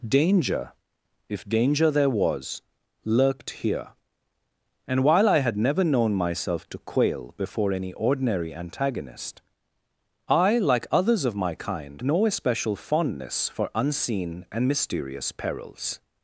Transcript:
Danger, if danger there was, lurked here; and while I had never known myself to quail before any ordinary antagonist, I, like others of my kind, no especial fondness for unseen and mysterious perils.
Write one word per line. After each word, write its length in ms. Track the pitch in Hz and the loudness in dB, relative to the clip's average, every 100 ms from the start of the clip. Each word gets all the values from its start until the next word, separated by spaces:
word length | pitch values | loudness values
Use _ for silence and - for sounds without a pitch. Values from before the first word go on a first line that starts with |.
| 113 | 2
Danger, 640 | 135 165 196 117 71 64 _ _ _ _ _ _ | 2 4 4 2 -2 -4 _ _ _ _ _ _
if 160 | 101 | -8
danger 460 | 101 110 127 147 160 | 0 2 2 2 2
there 180 | 147 139 | 4 2
was, 520 | 113 87 71 - - _ _ _ _ | 2 2 0 -6 -12 _ _ _ _
lurked 460 | 110 113 135 131 - | 0 4 4 0 -10
here; 380 | - 113 78 57 _ _ _ _ _ _ _ _ _ - | -4 -2 -2 -6 _ _ _ _ _ _ _ _ _ -4
and 160 | 131 | 2
while 260 | 135 175 214 | 4 4 4
I 100 | 165 | 4
had 160 | 131 | 2
never 280 | 104 117 151 | 2 0 2
known 300 | 175 131 113 | 2 4 4
myself 540 | 98 87 85 - 85 - | 2 0 -2 -2 -4 -4
to 100 | - | -12
quail 540 | - - 110 71 62 - | -4 2 2 0 -8 -8
before 340 | 95 - 101 | -6 -2 0
any 220 | 95 92 | -2 -4
ordinary 600 | - 113 135 131 95 82 | -2 -2 0 0 0 -2
antagonist, 880 | 76 87 - 139 113 67 58 - - _ _ _ _ _ _ _ _ - | -6 -10 -4 -4 -2 -8 -12 -14 -14 _ _ _ _ _ _ _ _ 0
I, 300 | 147 190 233 | 2 4 2
like 300 | 170 120 - | 2 2 2
others 320 | 156 190 220 | 0 2 2
of 100 | 135 | 0
my 200 | 101 92 | 0 -2
kind, 460 | 82 - 87 71 71 | -2 -6 -6 -8 -4
no 220 | 127 170 | 0 2
especial 500 | 220 - 131 113 113 | 0 0 -2 0 -2
fondness 760 | 101 - 156 156 73 64 - - | -4 -2 0 0 -4 -6 -6 -6
for 200 | - 104 | -4 -2
unseen 680 | 107 139 143 - 101 85 85 92 | 0 -2 -2 -2 -2 -4 -8 -8
and 160 | 110 127 | -2 0
mysterious 640 | 143 - 85 67 67 - | 0 -2 -4 -4 -6 -8
perils. 680 | - 101 69 50 - - - _ _ | -6 -6 -6 -10 -10 -10 -10 _ _